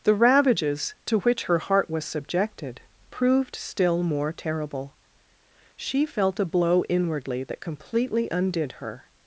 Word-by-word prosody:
The 215 -1 +5
ravages 235 - +4
to 220 -2 +2
which 240 +4 +1
her 170 -1 +3
heart 195 +1 +1
was 160 -1 -3
subjected, 155 - -4 0.3
proved 255 +1 +1
still 175 -3 0
more 150 -2 -1
terrible. 150 -4 -5 0.8
She 280 +3 0
felt 195 -9 -1
a 200 - +2
blow 175 +1 +3
inwardly 150 -8 -1
that - - -9
completely 230 - -2
undid 175 -6 -1
her. - - -11
175 Hz, 135 wpm, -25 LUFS, 155-220 Hz, 0.8 s, The